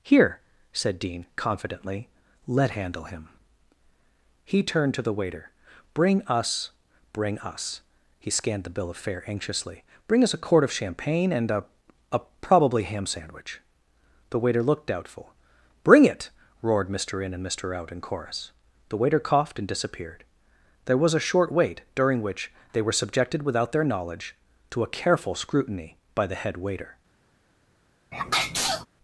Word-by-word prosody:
"Here!" 280 -3 +6 0.3
said 95 - -1
Dean 85 -2 -7
confidently, 100 +5 -5 0.4
"let 130 +2 +2
handle 90 -6 -6
him." 80 0 -14 1.1
He 195 0 +2
turned 150 -8 +1
to 130 - -2
the 115 -3 -1
waiter 100 -3 -7 0.4
"Bring 195 +5 +4
us 120 -2 0 0.4
bring 105 -1 -2
us" - - -7 0.4
he - - -8
scanned 105 -4 0
the 85 - -11
bill 90 0 -5
of 85 - -11
fare 95 -4 -6
anxiously. 105 -3 -5 0.2
"Bring 230 +3 +6
us 215 - +4
a - - -5
quart 165 -3 +5
of 135 - 0
champagne 150 - -1
and 115 -7 0
a 100 -4 -1 0.5
a - - +3 0.2
probably 140 - +6
ham 100 0 -5
sandwich." - - -7 0.7
The 120 - 0
waiter 120 0 +2
looked 150 +3 +1
doubtful. - - -8 0.5
"Bring - - +12
it!" - - -1 0.3
roared 105 -4 +2
Mister 95 0 -3
In 95 -1 -6
and 90 - -8
Mister 95 0 -4
Out 85 -2 -9
in 85 0 -11
chorus. - - -8 0.4
The 110 - -3
waiter 145 +7 +4
coughed 145 -2 +1
and 100 - -5
disappeared. - - -6 0.6
There 130 - +4
was 165 +3 +4
a 160 - +1
short 180 -2 +4
wait 170 +4 +1
during 130 -3 +2
which 100 -2 -5 0.2
they 115 - +1
were 110 +1 0
subjected 130 +7 +1
without 120 -5 +1
their 155 -1 +2
knowledge 90 - -4 0.4
to - - -2
a - - -2
careful - - +1
scrutiny 90 - -3 0.2
by - - +2
the - - -6
head - - -5
waiter. 95 -1 -7
115 Hz, 155 wpm, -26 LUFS, 95-145 Hz, 1.1 s, Bring